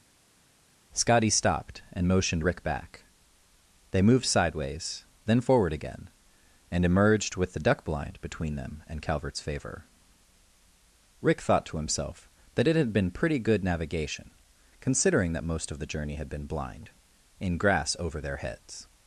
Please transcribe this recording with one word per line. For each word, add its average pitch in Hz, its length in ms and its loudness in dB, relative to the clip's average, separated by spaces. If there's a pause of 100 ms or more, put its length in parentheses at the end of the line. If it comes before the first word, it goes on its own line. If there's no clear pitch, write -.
(920)
Scotty 113 380 4
stopped - 520 0 (100)
and 90 160 0
motioned 92 360 2
Rick 85 220 0
back. - 400 -6 (880)
They 95 100 2
moved 117 240 6
sideways, 78 800 -2 (220)
then 117 160 4
forward 104 320 4
again, 71 340 -10 (640)
and 87 160 2
emerged 101 500 4
with 92 160 -2
the 82 80 -6
duck 120 240 0
blind 76 380 -6
between 76 340 -6
them 71 320 -10
and 78 140 -10
Calvert's 73 400 -4
Favor. - 440 -8 (1300)
Rick 160 220 0
thought - 240 2
to - 100 -10
himself 76 540 -6 (240)
that 123 140 2
it 160 80 2
had 135 160 2
been 98 180 2
pretty 160 280 -2
good 107 260 2
navigation, 82 680 -4 (500)
considering 131 540 2
that 64 100 -4
most 80 260 -4
of 73 80 -8
the 76 80 -8
journey 73 280 -6
had 73 160 -8
been 73 160 -8
blind, 71 440 -8 (480)
in 87 200 -2
grass 92 420 2
over 78 220 -4
their 69 160 -6
heads. - 500 -12 (180)